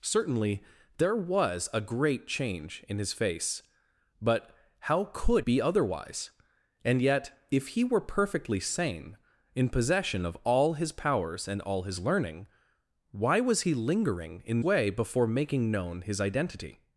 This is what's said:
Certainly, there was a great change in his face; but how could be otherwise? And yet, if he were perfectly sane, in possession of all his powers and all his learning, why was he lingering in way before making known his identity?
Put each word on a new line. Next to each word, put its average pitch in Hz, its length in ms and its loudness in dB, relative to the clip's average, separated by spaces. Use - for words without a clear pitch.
Certainly, 113 600 0
there 185 180 2
was 175 580 0
a 110 80 0
great 123 460 0
change 90 640 -6
in 101 80 -2
his 101 160 -4
face; - 500 -2
but 113 340 0
how 185 320 -2
could - 320 4
be 123 160 4
otherwise? 120 720 -2
And 127 160 4
yet, 135 320 2
if 135 180 2
he 233 140 0
were 247 320 0
perfectly 165 460 0
sane, 101 560 -4
in 127 120 2
possession 123 560 0
of 85 200 -4
all 135 300 4
his 156 180 -4
powers 92 560 -2
and 101 140 -4
all 95 200 -2
his 92 160 -6
learning, 104 480 -2
why 127 300 2
was 247 220 2
he 165 120 2
lingering 113 720 0
in 117 180 2
way 147 280 4
before 113 380 2
making 127 420 0
known 90 300 -2
his 98 200 -4
identity? 101 600 -4